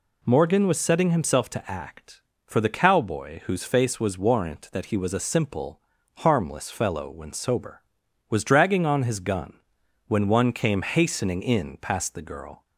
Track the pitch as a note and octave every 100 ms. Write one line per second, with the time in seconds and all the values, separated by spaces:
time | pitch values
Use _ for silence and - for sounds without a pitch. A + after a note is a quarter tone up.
0 | _ _ - B2+ E3+ G3 G3 D#3+ - E3
1 | F3+ E3 - C3 - - - F#2 D2 -
2 | - - _ _ _ A#2+ G#2+ - F3+ F#3
3 | G2+ D2 C#2+ E2 - F#2 - B2 B2+ -
4 | A2 F#2 G2+ B2 E2+ D2+ - F#2+ - G#2
5 | F2+ F#2 - E3 D#3 D#2 C#2 - _ _
6 | _ - D#3+ C#3+ D#2 D2+ - - G#2+ D#2
7 | C#2 D2+ D#2 - - A#2+ - - _ _
8 | _ _ _ G#2+ - C#3 F#3+ G3 D#3+ C#3+
9 | A#2+ G#2 F2+ F#2 - - _ _ _ _
10 | _ G#2 G2+ A2+ B2 - A2+ G2+ - E3
11 | E3+ - G2 F2+ G#2 A2+ C#2+ C#2 - F#2+
12 | - E2+ D#2 D2 C#2+ - _